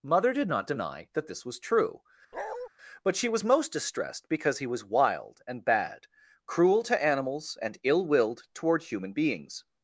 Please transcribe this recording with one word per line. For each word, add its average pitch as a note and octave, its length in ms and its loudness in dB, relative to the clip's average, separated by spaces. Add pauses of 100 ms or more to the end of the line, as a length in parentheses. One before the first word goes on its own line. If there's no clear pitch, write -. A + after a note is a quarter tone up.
Mother F#3+ 300 2
did C#4 140 -2
not A#2 180 0
deny D#2 480 -6
that D#3 140 -4
this - 180 -12
was B2 140 -10
true; C3 420 0 (1000)
but F#3+ 140 0
she A#3+ 100 -2
was A3 160 0
most C4 300 2
distressed - 560 -6
because D3+ 300 0
he C3+ 80 -6
was A#2 180 -6
wild G2+ 640 0
and B2 160 -10
bad; G#2 420 0 (400)
cruel F#3+ 380 4
to A#3 180 0
animals, C#3 580 -2
and G#2+ 220 -6
ill E3 240 4
willed A#2+ 460 2
toward D#3+ 300 0
human G2 280 -6
beings. G2+ 540 -4 (200)